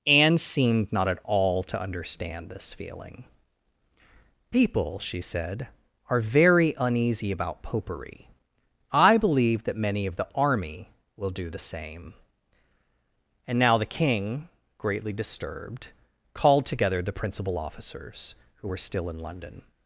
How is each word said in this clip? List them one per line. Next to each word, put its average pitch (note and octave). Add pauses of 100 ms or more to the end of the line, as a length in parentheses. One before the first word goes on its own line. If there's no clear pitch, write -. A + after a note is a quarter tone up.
Anne D3+
seemed A#2
not F#2+
at F#2
all F#2+
to G2
understand F2
this -
feeling. F2 (1200)
"People," G2
she -
said, F2+ (420)
"are B2
very D#3+
uneasy A#2+
about F2
Popery. - (600)
I F3+
believe C3
that -
many G#2
of F2
the -
army G#2 (240)
will G2
do F2+
the D#2+
same." D#2 (1300)
And B2
now A#2+
the G#2+
King, B2 (280)
greatly G#2
disturbed, G2+ (420)
called C#3+
together F#2+
the F#2+
principal F#2+
officers - (220)
who G#2
were F#2
still F2
in E2
London. E2+ (220)